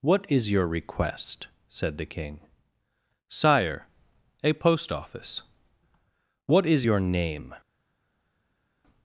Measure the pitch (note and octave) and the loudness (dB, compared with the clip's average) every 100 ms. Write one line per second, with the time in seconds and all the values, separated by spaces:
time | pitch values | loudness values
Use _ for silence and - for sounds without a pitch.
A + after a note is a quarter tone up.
0 | C3+ G3 - C3+ G#2+ G2 F2 E2 - - | 2 0 2 0 2 2 2 -2 -6 -4
1 | E2+ - - - - _ _ - E2 D2+ | -2 -4 -10 -12 -16 _ _ -6 -4 -4
2 | D#2+ - D2+ D2 _ _ _ _ _ _ | -10 -8 -10 -12 _ _ _ _ _ _
3 | _ _ _ - D#3 C#3 F2 D2 - _ | _ _ _ 0 4 4 2 -4 -12 _
4 | _ _ _ _ D3+ D#3 E3+ E3 - D2 | _ _ _ _ -2 2 2 0 -2 -8
5 | - - - - - _ _ _ _ _ | -8 -10 -6 -8 -10 _ _ _ _ _
6 | _ _ _ _ - E3+ F3 D3+ A#2 G#2 | _ _ _ _ 2 2 4 2 4 2
7 | F#2 F2+ E2+ D2 B1+ - _ _ _ _ | 2 0 -2 -6 -12 -20 _ _ _ _
8 | _ _ _ _ _ _ _ _ _ _ | _ _ _ _ _ _ _ _ _ _